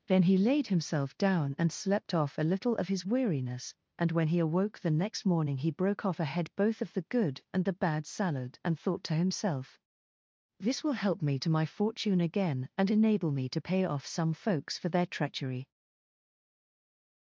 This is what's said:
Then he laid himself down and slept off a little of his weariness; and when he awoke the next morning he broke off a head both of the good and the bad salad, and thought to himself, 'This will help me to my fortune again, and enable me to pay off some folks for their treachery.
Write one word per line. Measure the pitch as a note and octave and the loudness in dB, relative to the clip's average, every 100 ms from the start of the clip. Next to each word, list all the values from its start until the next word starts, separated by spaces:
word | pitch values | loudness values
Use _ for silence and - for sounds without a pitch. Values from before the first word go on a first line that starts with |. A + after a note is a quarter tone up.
| - | 4
Then | F#3 | 4
he | F3+ F#3+ | 6 6
laid | G#3 D4 B3+ | 4 2 2
himself | F3+ - D#3 C#3 - | 0 0 -2 -2 0
down | G3 F#3 C#3 C#3 | 0 2 0 0
and | E3 | 0
slept | - F#3+ G3+ - | 0 -2 -2 0
off | E3+ C#3+ - | -2 0 0
a | |
little | D#3 F#3+ B3 A3+ | -2 0 0 -2
of | F3 | -2
his | F#3+ F3 | -4 -2
weariness; | B3+ B3 C#3+ B2 B2 - - _ - | 0 0 -2 -2 -6 -12 -16 _ -4
and | E3+ | 0
when | E3 D#3 | 0 2
he | F3 | 2
awoke | D#3+ F3 G#3 - | 2 0 -2 -2
the | E3+ | 0
next | D3+ G3+ - F#3+ | 0 0 -2 0
morning | E3+ D3 C3+ | 2 0 0
he | D#3+ | -2
broke | - F#3+ G3+ G3 | 0 -2 0 -2
off | E3+ | -2
a | |
head | D3+ D#3 E3 - | -2 -2 -4 0
both | G#3 A3 | 0 0
of | G3+ | -4
the | - - | -4 -2
good | B3 F3+ C3+ _ | 0 0 -2 _
and | F#3 | -2
the | F#3 | -2
bad | F3+ F3+ D3+ D3 | 0 0 0 -4
salad, | - F#3+ C#3 B2+ - | -4 -2 -2 -6 -4
and | F3+ D#3+ | -2 0
thought | - F3+ | -2 -2
to | - | -2
himself, | D#3 F#3 - G#3 C3+ C3 _ _ _ _ _ _ _ _ _ | 0 0 0 -2 -2 -6 _ _ _ _ _ _ _ _ _
'This | F#3+ C4+ | -2 -2
will | D#4 A3+ | -2 0
help | G3 E3 | 0 0
me | D3 C3+ | 0 0
to | E3 | 0
my | D#3+ D#3 | 0 0
fortune | - G#3 - G#3+ F#3 | 0 -2 0 0 2
again, | E3+ G3+ F#3 B2+ C3 - | 2 0 0 -2 -4 0
and | G3 | 2
enable | G#3+ A3 G#3 E3 | 4 4 4 0
me | C#3 B2+ | -2 -2
to | D#3+ | -4
pay | - F#3 | -2 0
off | F3+ C#3+ - | 0 -2 -4
some | - D#3+ | -2 -2
folks | D#3+ A3+ D#3+ - - | 0 -2 -2 -4 -6
for | F3 | -2
their | F3 F3 | 0 0
treachery. | - D3 - C3+ B2+ C3 _ _ _ _ _ _ _ _ _ _ _ _ _ _ _ | -2 -4 -4 -6 -6 -10 _ _ _ _ _ _ _ _ _ _ _ _ _ _ _